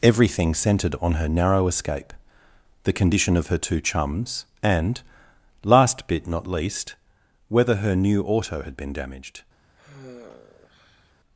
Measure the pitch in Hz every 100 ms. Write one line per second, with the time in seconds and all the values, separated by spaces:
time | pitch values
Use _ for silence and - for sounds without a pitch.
0 | 120 113 113 - 82 80 107 101 90 73
1 | 85 80 78 82 90 95 92 85 - 73
2 | - - - _ _ _ _ _ - -
3 | 92 95 - 87 80 85 - 82 - 85
4 | 73 78 123 - - _ 107 87 85 123
5 | - - - _ _ _ 101 127 127 -
6 | - 82 82 85 - 87 87 - - -
7 | _ _ _ _ _ 113 120 107 107 92
8 | 98 101 85 110 - 76 71 67 69 69
9 | 65 67 - - _ _ _ _ 143 139
10 | 131 123 110 60 53 50 _ _ _ _
11 | _ _ _